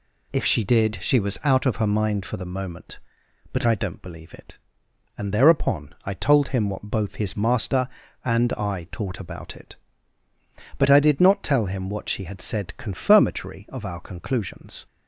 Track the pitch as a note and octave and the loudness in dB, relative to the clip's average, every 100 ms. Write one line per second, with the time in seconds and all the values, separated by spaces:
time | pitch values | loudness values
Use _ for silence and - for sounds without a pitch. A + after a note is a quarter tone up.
0 | _ _ _ C3+ - - G2 A#2 A2 - | _ _ _ -2 0 0 2 2 2 -2
1 | - B2+ G2+ - D3 C3 C3 - G#2+ G#2 | 0 2 2 -2 0 2 2 0 0 2
2 | G#2+ G#2 - F#2+ F2+ F#2 F#2+ E2+ - - | 0 -2 -4 -8 -6 -4 -6 -8 -12 -18
3 | - _ _ _ - - A#2 A2 F#2+ F2 | -18 _ _ _ -6 0 2 2 -2 -6
4 | F#2 E2 D#2+ - - - _ _ _ _ | -12 -12 -12 -16 -18 -20 _ _ _ _
5 | _ - G2+ G#2 C#3 D#3+ - E2+ D2 - | _ -6 -2 4 6 6 2 0 -6 -10
6 | - F#2+ - D3 C#3 B2 G2+ F#2+ G#2 A2 | -8 -4 4 4 4 0 0 -2 -2 -2
7 | G#2 - G2+ - A2 B2 - C3 B2+ - | -2 -2 -2 0 0 2 2 0 -2 -10
8 | - _ B2+ A#2 A#2+ - G#2 F#2+ E2+ - | -20 _ -2 0 0 0 -2 -4 -6 -4
9 | G2 - E2+ E2+ E2 - - - _ _ | -4 -4 -8 -8 -10 -12 -16 -20 _ _
10 | _ _ _ _ _ - - - B2 C#3+ | _ _ _ _ _ -20 -18 -2 4 6
11 | D3 D3 F3+ G3+ - C3+ G2 F#2+ F#2+ G#2 | 6 4 4 4 0 0 0 -2 -4 -4
12 | - - F2 F#2+ - G#2+ G2 - G#2+ F#2 | -6 -6 -6 -6 -2 -2 -6 -8 -8 -6
13 | - G#3 G#2+ - F2+ E2 - B2+ G2 F2 | 4 6 6 -2 -10 -12 -10 -8 -6 -8
14 | - E2+ - B2+ G2 - G#2 - - _ | -8 -10 -2 -2 -2 -10 -14 -14 -16 _